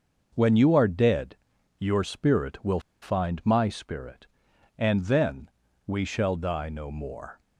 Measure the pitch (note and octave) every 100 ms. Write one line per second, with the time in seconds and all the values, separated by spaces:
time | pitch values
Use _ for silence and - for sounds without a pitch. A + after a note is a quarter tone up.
0 | _ _ _ - A2+ A2 C#3+ E3 G#2+ F2
1 | A#2+ E2 C2+ - _ _ _ _ G2 G2+
2 | F#2 - C#3+ A#2 C2+ - G2 F2+ - _
3 | - G2 F2 E2+ G#2+ A2+ G#2+ - - D2+
4 | B1+ - - _ _ _ _ - A2 G2+
5 | F#2 C#3 A#2+ C2+ - _ _ _ - G2
6 | F#2+ - G2 F2+ F2+ E2 D#2 D#2 D2 D2+
7 | C#2+ A#1+ - - _